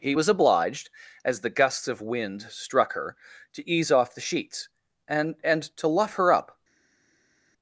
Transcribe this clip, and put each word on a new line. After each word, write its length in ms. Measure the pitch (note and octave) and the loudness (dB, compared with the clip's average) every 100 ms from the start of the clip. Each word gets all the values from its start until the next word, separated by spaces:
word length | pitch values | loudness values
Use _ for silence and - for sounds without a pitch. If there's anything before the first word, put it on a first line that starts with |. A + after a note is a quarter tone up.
He 140 | C3+ | 0
was 160 | D3+ D#3 | 0 2
obliged, 640 | F#3+ C#3+ F2+ E2+ C3+ - - - - | 4 6 4 0 -6 -16 -20 -20 -6
as 160 | - A#2 | -4 -4
the 100 | A2+ | -4
gusts 380 | B2 C3+ - - | 2 2 2 -6
of 120 | G#2+ | -8
wind 420 | G#2+ A#2+ G#2 G2+ | -6 -6 -6 -8
struck 500 | G#2 - - C3 A2 | -14 -16 0 2 2
her, 240 | - C#2+ - - - - | -2 -8 -12 -20 -20 -18
to 160 | - C#3+ | -14 -4
ease 220 | E3+ D#3 | -2 4
off 240 | C3+ A#2+ | 2 2
the 60 | - | -4
sheets, 480 | - E3 - - - _ _ _ - | -6 -6 -6 -14 -16 _ _ _ -4
and 260 | D3+ D#3 D#3+ | -2 -2 -4
and 340 | D#3+ D#3+ D3+ | -2 -2 -4
to 120 | - D#3+ | -4 0
luff 300 | E3 G#3+ | 0 -2
her 180 | - F3+ | 2 4
up. 260 | A2 - _ _ _ _ _ _ _ _ _ _ _ | 2 0 _ _ _ _ _ _ _ _ _ _ _